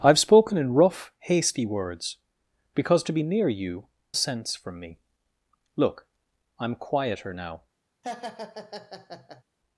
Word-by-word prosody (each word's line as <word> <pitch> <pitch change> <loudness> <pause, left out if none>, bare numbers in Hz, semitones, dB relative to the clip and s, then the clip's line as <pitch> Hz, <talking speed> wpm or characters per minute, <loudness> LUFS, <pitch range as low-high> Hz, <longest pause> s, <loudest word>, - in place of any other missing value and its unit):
I've 145 +2 +8
spoken 215 +6 +7
in 135 -6 -1
rough, 175 +5 +4
hasty 170 -7 +1
words, 95 -6 -6 0.6
because 175 -1 +2
to - - -4
be 160 0 -1
near 195 +7 0
you 95 -3 -5 0.3
sense 125 -6 -1
from 90 -2 -13
me. 85 -1 -17 0.8
Look, - - -1 0.5
I'm 120 0 -5
quieter 100 - -4
now. 85 -2 -12
125 Hz, 110 wpm, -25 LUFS, -, 0.8 s, I've